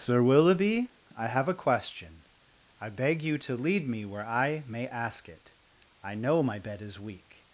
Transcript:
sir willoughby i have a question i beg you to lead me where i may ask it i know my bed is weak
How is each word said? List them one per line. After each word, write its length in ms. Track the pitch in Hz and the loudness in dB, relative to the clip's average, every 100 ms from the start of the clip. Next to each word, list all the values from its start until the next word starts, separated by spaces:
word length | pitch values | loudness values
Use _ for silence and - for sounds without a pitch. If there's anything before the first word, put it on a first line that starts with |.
sir 220 | - 123 | 4 4
willoughby 640 | 120 139 170 180 202 226 247 - - - | 8 8 8 4 2 0 -2 -8 -20 -6
i 100 | 113 | -2
have 220 | 127 143 | 0 0
a 40 | |
question 680 | 180 - 117 - - 85 82 - _ _ _ _ _ | 0 2 2 0 -12 -16 -20 -20 _ _ _ _ _
i 80 | 110 | -10
beg 340 | 104 135 165 | -2 0 0
you 160 | 156 151 | 0 -2
to 180 | - 123 | -2 -2
lead 280 | 147 202 139 | 0 0 0
me 200 | 113 104 | -4 -6
where 180 | 101 | -8
i 400 | 107 117 139 156 135 | -2 0 0 -2 -6
may 220 | 113 127 | -8 -6
ask 400 | 120 117 - - | -4 -6 -8 -16
it 240 | 80 - - _ _ - _ | -20 -20 -20 _ _ -20 _
i 140 | 98 104 | -10 -4
know 260 | 123 165 | 0 2
my 160 | 131 104 | 2 -2
bed 240 | 107 101 | -8 -10
is 160 | 104 95 | -10 -10
weak 460 | 107 90 _ - _ | -12 -12 _ -20 _